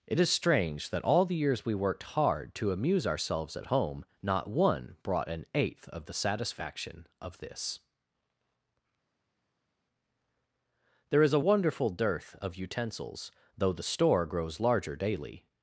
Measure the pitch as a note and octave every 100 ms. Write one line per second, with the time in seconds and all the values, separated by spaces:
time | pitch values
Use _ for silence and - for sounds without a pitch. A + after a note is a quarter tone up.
0 | - C#3 F3 - F3 C#3 E2 D2 - F2+
1 | - D#3 F3+ F3 D3 B2 A#2+ G2+ G2 F#2+
2 | - - C#3 D2+ B1 - G#2 F#2 C#3 F#3+
3 | G#2+ E2 - D#2+ D#2 - - C3 E2 C#2+
4 | - _ G2 F#2+ - A#2+ F#3+ D2+ B1 -
5 | - F2 - E2 - D3+ G#2 - - E2
6 | D2+ - G2+ G#2+ A#2+ - D#2 - - D#2+
7 | E2 _ F2 - - - - - _ _
8 | _ _ _ _ _ _ _ _ _ _
9 | _ _ _ _ _ _ _ _ _ _
10 | _ _ _ _ _ _ _ _ _ _
11 | _ C#3+ D3+ D3 D#3 G#3 E3+ - A#2+ F2
12 | A2 E2 - - G2 F2 F#2 - A#2 -
13 | A#1 - - _ _ - F#2+ E2 - -
14 | E3 G2+ E2 F2+ D#2+ D#2 A#2 A2+ D#2+ D2
15 | G2 F2+ B1 A1+ _ _